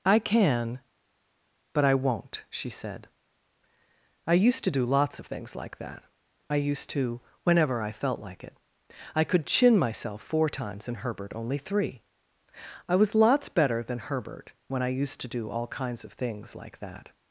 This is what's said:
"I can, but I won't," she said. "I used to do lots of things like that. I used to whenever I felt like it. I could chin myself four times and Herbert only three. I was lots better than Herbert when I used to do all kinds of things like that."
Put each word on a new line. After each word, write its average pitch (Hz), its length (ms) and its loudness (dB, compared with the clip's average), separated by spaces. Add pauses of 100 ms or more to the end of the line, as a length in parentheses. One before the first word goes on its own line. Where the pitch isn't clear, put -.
"I 196 120 6
can, 131 600 2 (960)
but 143 100 2
I 135 120 6
won't," 131 520 -2
she - 220 -8
said. - 380 -10 (1200)
"I 165 60 4
used 208 300 4
to 185 60 4
do 135 160 2
lots 139 320 2
of - 80 -12
things - 300 -10
like - 220 -10
that. - 260 -10 (440)
I 147 80 0
used 143 340 0
to 123 300 -2 (220)
whenever 151 400 4
I 107 80 -2
felt 127 300 -2
like 95 240 -12
it. - 120 -16 (600)
I 160 80 4
could 165 240 2
chin 247 280 6
myself 113 460 0
four 160 260 0
times 104 400 -6
and 120 100 -6
Herbert 101 360 -6
only 117 240 -4
three. 170 460 -4 (840)
I 175 60 2
was 202 220 4
lots 233 320 4
better 120 340 2
than 123 160 -6
Herbert 113 540 -8 (160)
when 127 160 -2
I 127 60 0
used 135 320 -2
to 131 60 -8
do 113 220 -4
all 117 160 -2
kinds 123 380 -6
of - 80 -14
things 110 420 -6
like - 240 -12
that." 95 340 -12 (200)